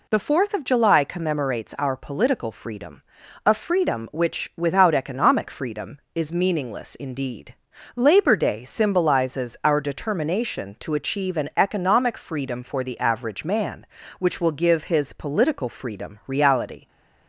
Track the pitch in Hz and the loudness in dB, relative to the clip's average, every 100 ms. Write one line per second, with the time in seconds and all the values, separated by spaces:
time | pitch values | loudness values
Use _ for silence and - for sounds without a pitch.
0 | _ 214 - 302 415 381 262 247 220 165 | _ -2 2 2 2 0 0 4 6 6
1 | 143 175 160 151 139 120 107 - 143 131 | 4 -2 -2 0 0 -2 -4 -2 -2 -2
2 | - 143 214 175 117 - 117 104 85 73 | -6 0 0 0 -4 -8 -10 -8 -12 -16
3 | _ - - - - 214 - 370 294 117 | _ -20 -20 -2 0 0 0 0 0 -2
4 | 113 - 170 - - - 170 185 180 147 | -6 -2 -2 -2 -8 -2 0 6 6 4
5 | - 127 185 262 - - 131 104 98 139 | -2 0 2 2 -2 -8 -6 -6 -10 -12
6 | _ 165 151 170 185 170 123 95 - - | _ -4 -2 0 0 0 -4 -8 -6 -6
7 | 135 127 135 110 - - _ - - - | -6 -4 -6 -6 -14 -20 _ -20 -14 2
8 | 262 381 330 180 139 107 127 - 214 185 | 6 6 4 4 2 0 -2 0 2 2
9 | 160 135 131 139 123 - 151 147 143 139 | 4 2 2 -2 -4 0 2 2 0 -6
10 | - 190 151 190 240 - 98 101 - 151 | -4 -2 -2 -2 -2 -6 -8 -10 -4 -2
11 | - 202 190 165 147 - 196 196 180 220 | -2 -4 -2 -2 -2 0 0 0 2 2
12 | 254 - - 156 131 123 123 135 127 120 | 2 -6 -8 -6 -4 -6 -4 -4 -4 -2
13 | 123 113 120 101 156 214 160 80 - - | 0 0 -4 -6 -4 -2 -2 -8 -18 -20
14 | - - 180 - 170 143 170 160 - 160 | -20 -2 -2 2 -2 2 2 2 2 0
15 | 143 - 147 151 311 - 123 - 123 95 | 0 -6 -2 2 2 2 -6 -6 -8 -8
16 | 90 104 - 135 143 131 104 76 _ _ | -10 -12 -4 2 4 4 -2 -10 _ _
17 | _ _ | _ _